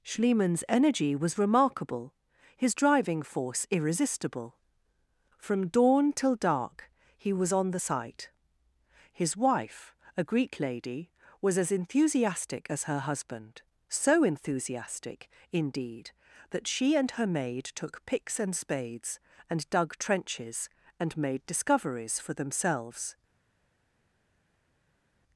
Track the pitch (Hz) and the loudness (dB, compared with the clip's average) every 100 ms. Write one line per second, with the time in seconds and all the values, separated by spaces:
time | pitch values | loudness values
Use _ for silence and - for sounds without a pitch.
0 | - - 240 233 185 170 - 240 302 - | -8 2 4 6 4 2 2 4 4 4
1 | 147 143 165 180 202 233 269 - 151 123 | 0 2 0 2 4 4 4 0 -8 -8
2 | 120 _ _ _ - _ 247 - 285 285 | -10 _ _ _ -20 _ -2 4 4 4
3 | 185 160 139 156 127 - - 185 151 175 | 2 -2 -2 -4 -4 -4 -2 0 0 0
4 | 285 - 151 127 117 _ _ _ _ _ | -2 -2 -6 -6 -12 _ _ _ _ _
5 | _ _ _ _ - 202 185 240 247 269 | _ _ _ _ -4 -2 2 6 6 6
6 | 294 - 269 240 180 143 117 - - _ | 4 2 0 2 2 0 -2 -10 -20 _
7 | _ _ 202 190 180 190 190 175 - 139 | _ _ -4 0 2 2 0 -2 -2 -2
8 | 117 - - _ _ _ _ _ _ _ | -4 -14 -20 _ _ _ _ _ _ _
9 | _ - 165 196 262 233 110 - - _ | _ -4 -4 2 2 2 -2 -14 -20 _
10 | - - 165 233 262 - 143 120 123 127 | -8 -6 0 0 0 -2 -4 -4 -6 -8
11 | 170 _ - _ 196 185 180 196 180 269 | -10 _ -20 _ 0 2 2 0 2 4
12 | 311 277 220 170 - 135 - 151 - 143 | 4 4 2 0 -6 -8 -6 -6 -2 -2
13 | 135 143 - 117 110 - _ _ _ - | -2 -6 -6 -12 -12 -20 _ _ _ 0
14 | - 330 247 143 - 135 - 123 - - | 4 6 4 0 -4 -4 -4 -8 -10 -12
15 | 120 - - _ _ 175 147 135 123 113 | -12 -16 -20 _ _ -2 -2 -4 -6 -10
16 | - _ _ - - - - - 262 311 | -18 _ _ -20 -8 -8 -6 0 2 2
17 | 262 - 214 160 127 123 - - 156 - | 2 0 0 0 -2 -6 -8 -10 -10 -12
18 | - - - - 196 175 - 143 120 117 | -6 -6 -4 -4 -4 -4 -4 -4 -4 -10
19 | - - _ - - 165 - 185 160 - | -10 -12 _ -20 -6 -6 0 0 0 -4
20 | - 190 - - 113 - - _ _ _ | -2 -2 -2 -10 -8 -8 -10 _ _ _
21 | 165 160 143 131 - 170 - 277 156 123 | -4 0 -2 -2 -4 -4 2 2 2 -6
22 | 110 - - 151 139 - 185 139 117 - | -6 -6 -6 -6 -4 -2 0 0 -4 -10
23 | - - _ _ _ _ _ _ _ _ | -12 -12 _ _ _ _ _ _ _ _
24 | _ _ _ _ _ _ _ _ _ _ | _ _ _ _ _ _ _ _ _ _
25 | _ _ _ | _ _ _